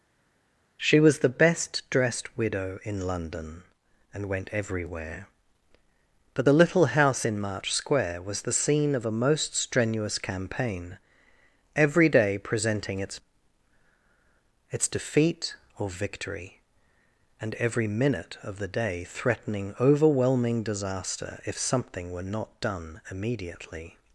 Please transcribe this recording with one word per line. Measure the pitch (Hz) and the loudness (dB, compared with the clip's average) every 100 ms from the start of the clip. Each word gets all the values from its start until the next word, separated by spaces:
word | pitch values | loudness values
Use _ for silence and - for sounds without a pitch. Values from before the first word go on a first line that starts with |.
| _ _ _ _ _ _ _ _ | _ _ _ _ _ _ _ _
She | - 151 | 4 8
was | 156 139 | 8 6
the | 135 | 0
best | - 160 170 - - _ | 4 4 4 -4 -8 _
dressed | 139 127 - - - | 0 0 -2 -10 -4
widow | 110 101 95 98 | -2 -2 -6 -8
in | 110 101 92 | -6 -4 -4
London, | 90 80 82 78 82 - _ _ _ _ | -4 -4 -8 -10 -14 -20 _ _ _ _
and | 101 101 | -10 -6
went | 95 95 | -6 -4
everywhere, | 107 101 92 82 85 80 85 - _ _ _ _ _ _ _ _ _ _ | -6 -4 -6 -6 -8 -10 -12 -16 _ _ _ _ _ _ _ _ _ _
but | - | 2
the | 131 | 6
little | 147 170 185 139 | 8 6 6 4
house | 127 143 123 | 6 4 4
in | 120 104 | -2 -2
March | 101 95 - | -4 -6 -4
Square | - - 143 92 87 | -6 0 0 0 -6
was | 95 101 | -8 -6
the | - | -4
scene | - - 147 147 | -2 2 2 2
of | 135 110 | 0 -2
a | 110 | 0
most | 127 156 - - | 2 2 0 -4
strenuous | - 131 113 110 104 - | 0 0 2 0 -4 -6
campaign, | - 95 95 - 123 92 87 98 _ _ _ _ _ _ _ | -6 -6 -6 -4 -4 -6 -10 -16 _ _ _ _ _ _ _
every | - 151 170 160 | 2 4 6 6
day | 139 101 101 | 6 4 0
presenting | - 113 110 104 - 98 | -2 -2 0 -2 -4 -6
its | 98 - _ _ _ _ _ _ _ _ _ _ _ _ _ _ _ | -6 -10 _ _ _ _ _ _ _ _ _ _ _ _ _ _ _
its | 117 - | -6 -4
defeat | 175 - 151 160 - - - _ - | -4 0 2 2 0 -10 -10 _ -8
or | 101 | -8
victory, | 90 101 - - 90 90 _ _ _ _ _ _ _ _ _ | -4 -8 -6 -10 -10 -14 _ _ _ _ _ _ _ _ _
and | 110 | -8
every | - 120 120 110 | -2 -2 0 -2
minute | 104 143 95 - - | 2 2 0 -6 -12
of | 110 98 | -12 -8
the | 95 | -6
day | 117 113 87 | -2 -2 -4
threatening | 87 - 127 113 - 104 98 - | -8 -4 -2 -2 -4 -6 -6 2
overwhelming | 127 147 156 135 127 131 120 117 | 4 6 6 6 4 2 2 0
disaster | 110 104 98 95 - - - - - | -2 -4 -4 -4 -6 -8 -10 -8 -8
if | - | -6
something | - 131 - 92 87 | -2 -2 -2 -10 -8
were | 90 95 | -6 -4
not | 107 101 _ | -6 -6 _
done | 113 92 80 82 - | -4 -4 -8 -14 -12
immediately. | 95 107 117 87 85 - 82 82 _ _ | -6 -6 -6 -8 -12 -14 -14 -14 _ _